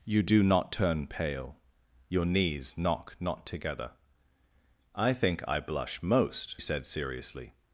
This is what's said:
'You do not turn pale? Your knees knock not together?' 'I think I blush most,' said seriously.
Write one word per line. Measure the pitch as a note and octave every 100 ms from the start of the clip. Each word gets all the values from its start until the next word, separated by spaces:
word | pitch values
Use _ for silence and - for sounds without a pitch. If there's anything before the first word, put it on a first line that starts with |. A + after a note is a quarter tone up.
'You | - G#2+
do | G2+ G#2+
not | G2 F#2 -
turn | - F#2 D#2+
pale? | C#2+ - D#2 C#2 D2+ D2 _ _ _ _ _
Your | F2+
knees | F2 F#2+ F2+ D2 -
knock | - F2 D2 - -
not | F2+ -
together?' | - D#2 D#2+ C#2+ A#1+ _ _ _ _ _ _ _ _ _ _
'I | - A#2
think | B2+ F#2+ E2+ -
I | D2+
blush | D2 D2+ B1 -
most,' | E2+ B2+ F2 - - -
said | - D2 C2
seriously. | - C#2 B1+ - C#2 B1 _ _